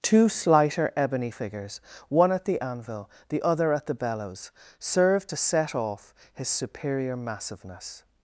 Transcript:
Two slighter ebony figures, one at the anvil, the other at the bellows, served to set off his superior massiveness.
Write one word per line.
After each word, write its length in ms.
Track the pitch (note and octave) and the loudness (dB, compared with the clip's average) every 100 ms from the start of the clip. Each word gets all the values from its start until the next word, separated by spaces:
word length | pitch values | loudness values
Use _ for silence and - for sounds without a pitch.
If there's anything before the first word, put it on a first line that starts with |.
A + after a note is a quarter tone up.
Two 280 | - A3 A3+ | 6 6 6
slighter 640 | - - D#3 D3+ F3 D#3 | 2 4 6 6 0 -2
ebony 360 | - C3+ C3+ A#2+ | 0 -2 -2 -6
figures, 520 | - G#2+ G#2 G2+ - - - - | -6 -8 -8 -10 -14 -18 -20 0
one 220 | D3 F3+ | 4 4
at 140 | F#3 | 4
the 160 | - F3+ | -2 -2
anvil, 480 | B2+ B2 A#2 G#2+ G2+ - _ | -4 -8 -8 -10 -12 -20 _
the 140 | D3+ | -2
other 300 | E3+ E3 D#3+ | 0 2 2
at 120 | D3 | 0
the 100 | - | -2
bellows, 560 | C3 A#2+ A2 G2+ F#2 - _ - _ | -4 -4 -4 -6 -10 -16 _ -20 _
served 500 | - F#3 F#3 G3 - | -2 4 4 4 -2
to 100 | D#3 | -4
set 380 | - D#3+ D#3 | 0 0 0
off 400 | C#3 A2 G2+ - _ - | -2 -4 -6 -14 _ -20
his 160 | - C3 | -10 -6
superior 680 | - B2+ - C#3+ C3+ C3 B2+ | -4 -6 -6 -4 -2 -4 -6
massiveness. 880 | A#2+ G#2+ - G2+ F#2 F2+ - - _ _ | -8 -8 -10 -12 -14 -14 -16 -18 _ _